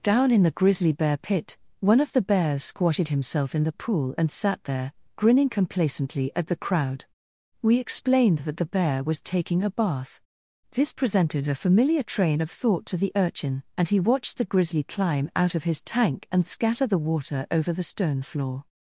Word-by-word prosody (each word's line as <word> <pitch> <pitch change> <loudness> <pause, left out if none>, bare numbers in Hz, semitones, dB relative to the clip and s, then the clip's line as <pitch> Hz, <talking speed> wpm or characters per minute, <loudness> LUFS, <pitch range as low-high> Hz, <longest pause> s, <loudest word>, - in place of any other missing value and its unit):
Down 245 +6 +3
in 225 -4 +5
the 170 -3 +2
grizzly 185 -4 +4
bear 150 0 0
pit 180 +3 -4 0.2
one 210 +5 +5
of 295 0 0
the 260 -5 +2
bears 165 -8 +1
squatted 170 -3 0
himself 140 0 +1
in 155 -1 +1
the 160 -1 -4
pool 145 - -3
and 160 -2 +1
sat 200 +3 +1
there, 130 0 -5 0.2
grinning 250 +6 +4
complacently 150 - -1
at 175 -3 -2
the 175 - -1
crowd. 140 -8 -3 0.6
We 230 +1 +4
explained 250 -7 +2
that 150 +2 -7
the 175 - -1
bear 160 -6 -1
was 155 +1 -1
taking 180 0 -1
a 210 - 0
bath. 170 - -3 0.5
This 280 +4 0
presented 170 - 0
a 140 +3 -4
familiar 260 - +4
train 160 -9 0
of 160 +1 -4
thought 220 -9 -1
to 180 - -2
the 195 +2 -1
Urchin 140 -8 -1
and 175 -2 0
he 205 - +3
watched 245 +7 +1
the 240 - -1
grizzly 175 -5 +1
climb 155 -4 -2
out 180 -1 +1
of 165 -3 -3
his 165 -3 0
tank 230 - -1
and 180 -1 +2
scatter 230 +8 +1
the 195 -6 +1
water 150 -4 -3
over 165 +1 0
the 180 0 -2
stone 145 -9 -1
floor. 135 -1 -6
175 Hz, 190 wpm, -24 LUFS, 150-205 Hz, 0.6 s, in